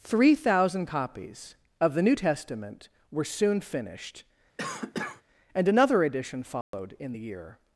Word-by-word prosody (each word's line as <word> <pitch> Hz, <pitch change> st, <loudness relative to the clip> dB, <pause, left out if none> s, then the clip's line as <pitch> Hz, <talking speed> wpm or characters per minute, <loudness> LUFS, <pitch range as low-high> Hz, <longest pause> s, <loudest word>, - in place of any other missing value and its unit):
Three 250 Hz, +7 st, +6 dB
thousand 190 Hz, -, +2 dB
copies 145 Hz, -5 st, -8 dB, 0.2 s
of 165 Hz, -3 st, +3 dB
the 170 Hz, -, +1 dB
New 240 Hz, +7 st, +6 dB
Testament 150 Hz, -, -3 dB, 0.2 s
were 155 Hz, +1 st, -3 dB
soon 205 Hz, +5 st, 0 dB
finished, -, -, -10 dB, 1.3 s
and 185 Hz, +1 st, +2 dB
another 245 Hz, -2 st, +6 dB
edition 130 Hz, -3 st, -3 dB
followed 100 Hz, -7 st, -10 dB
in 130 Hz, -3 st, -9 dB
the 115 Hz, -2 st, -10 dB
year. 95 Hz, -7 st, -13 dB
155 Hz, 130 wpm, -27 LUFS, 130-200 Hz, 1.3 s, Three